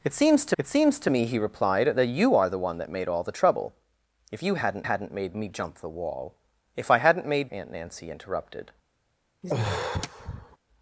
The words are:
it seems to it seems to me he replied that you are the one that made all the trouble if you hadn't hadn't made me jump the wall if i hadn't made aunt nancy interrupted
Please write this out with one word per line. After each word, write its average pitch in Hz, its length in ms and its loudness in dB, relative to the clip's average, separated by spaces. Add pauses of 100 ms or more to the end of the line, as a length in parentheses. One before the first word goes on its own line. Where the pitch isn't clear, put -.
it - 120 0
seems 302 300 6
to - 120 0
it - 120 -2
seems 294 300 4
to 180 100 0
me 123 160 4
he 117 140 0
replied 107 580 2
that 127 100 4
you 170 300 2
are 95 120 4
the 92 120 -2
one 87 180 -2
that 85 100 -6
made 92 200 -4
all 87 160 -2
the - 80 -6
trouble - 420 2 (560)
if 107 100 -10
you 190 140 -2
hadn't 101 320 -2
hadn't 101 320 -4
made 95 240 -6
me 107 140 -6
jump 87 300 -8
the 85 100 -10
wall 80 460 -8 (400)
if - 140 -8
i 120 100 6
hadn't 165 260 2
made 143 260 -4
aunt 95 200 -12
nancy 82 400 -12
interrupted 90 600 -10 (2000)